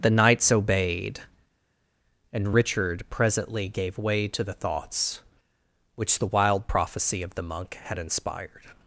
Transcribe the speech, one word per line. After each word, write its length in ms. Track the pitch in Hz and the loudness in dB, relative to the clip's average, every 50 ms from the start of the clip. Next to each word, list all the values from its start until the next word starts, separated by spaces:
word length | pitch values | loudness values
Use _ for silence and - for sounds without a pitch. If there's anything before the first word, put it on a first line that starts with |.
The 80 | - 117 | 4 4
knights 420 | 110 110 110 117 120 117 - - | 6 8 8 6 6 6 4 4
obeyed, 680 | 120 107 104 104 95 95 92 87 85 90 95 104 - - - - _ _ _ _ _ _ _ _ _ _ _ _ _ _ _ _ _ _ _ _ | 4 4 4 2 2 2 2 0 -2 -4 -6 -8 -10 -10 -16 -18 _ _ _ _ _ _ _ _ _ _ _ _ _ _ _ _ _ _ _ _
and 240 | - 113 98 101 104 | -6 -4 -2 4 4
Richard 500 | 117 117 - - 110 95 90 85 87 - _ | 4 4 4 0 -2 0 -2 -2 -4 -8 _
presently 580 | - - 120 110 - 110 - - 113 110 98 95 | 0 2 2 2 2 0 -4 -4 -6 -6 -6 -4
gave 300 | - - 92 90 95 - | -4 -4 -4 -4 -4 -4
way 300 | 104 107 107 104 104 101 | -2 0 0 0 0 -2
to 140 | - - | -2 -4
the 120 | 110 95 90 | -4 -6 -6
thoughts 680 | _ - 90 80 78 - - - - - - - - _ _ _ _ _ _ _ _ _ _ _ _ _ _ _ | _ -4 -4 -4 -4 -6 -6 -4 -4 -4 -4 -4 -8 _ _ _ _ _ _ _ _ _ _ _ _ _ _ _
which 240 | - 110 - - - | -4 -2 -2 0 0
the 60 | 117 | 0
wild 440 | 95 107 101 101 104 101 98 - | 2 4 4 4 4 4 2 0
prophecy 580 | - - 95 92 - - 104 - - - 92 87 | 0 0 0 0 0 -4 -4 -4 -4 -4 -4 -6
of 120 | 90 - | -6 -8
the 80 | - 87 | -8 -8
monk 340 | 85 80 85 95 - - - - | -6 -8 -8 -10 -10 -14 -16 -12
had 120 | - - | -10 -8
inspired. 760 | - 101 - - - - - - 90 95 - _ - - - - _ _ | -8 -6 -6 -6 -4 -4 -6 -8 -8 -12 -14 _ -20 -20 -20 -20 _ _